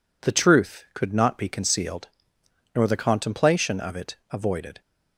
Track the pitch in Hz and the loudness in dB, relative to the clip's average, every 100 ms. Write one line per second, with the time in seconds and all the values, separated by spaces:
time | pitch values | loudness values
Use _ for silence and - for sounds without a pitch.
0 | _ _ - - 180 151 95 - _ - | _ _ -4 0 4 6 4 -10 _ -8
1 | 98 107 117 - 98 - 95 - 85 85 | -4 2 0 0 -8 -6 -4 -4 -4 -8
2 | - _ _ _ _ _ _ 120 110 107 | -14 _ _ _ _ _ _ 0 2 2
3 | - 107 117 104 151 175 - 95 92 90 | 0 0 -2 2 2 2 -2 -4 -6 -10
4 | - - _ 104 104 87 78 - _ _ | -12 -16 _ -4 -2 -4 -8 -18 _ _
5 | _ | _